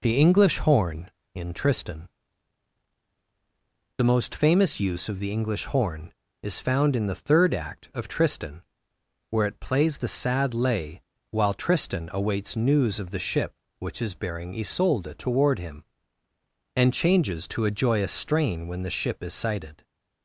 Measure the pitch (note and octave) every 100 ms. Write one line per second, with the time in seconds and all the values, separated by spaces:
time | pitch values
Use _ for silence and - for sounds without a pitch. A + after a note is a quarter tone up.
0 | A2+ A#2+ D#3 F#3 G3 - - B2+ F2+ D#2+
1 | F2 _ _ F#2+ F2 E2+ C#3+ C3 - D#2
2 | E2+ _ _ _ _ _ _ _ _ _
3 | _ _ _ _ _ _ _ _ _ -
4 | A#2+ B2 - - D3+ F3+ G3 - G2 F2
5 | - F#2+ G2 G#2+ A2 G#2 - C#3 G2+ D#2+
6 | D#2+ _ _ _ G#2 - - C3 D3 B2
7 | G#2 F2+ - D#3 F3+ G2 D#2 - - B2+
8 | - - E3 - D2+ D#2 _ _ _ _
9 | _ _ _ A2 G#2 - - C3 D#3 D3+
10 | A#2+ - C3 B2+ C#3 A2+ B2+ A2 D#2 -
11 | _ _ _ G#2+ G#2 - - C#3 - F2
12 | E2 G2 G2+ G2+ G2 A2+ B2 D3 A#2+ G2+
13 | F2+ F#2 - D3 F2+ _ _ _ F#2 -
14 | A2 - F2+ E2+ F2 G#2+ G#2+ - F#3 A#2+
15 | D#2 - C3 B2 C#3+ A2+ E2+ D2+ _ _
16 | _ _ _ _ _ _ _ - B2+ -
17 | E3 F#3+ G2 E2 - - G#2+ G2+ B2+ A2
18 | F#2+ - - D#3 C#3+ E2 E2+ F2+ F#2 -
19 | C3+ - F2+ - A2+ G#2 D2+ - _ _
20 | _ _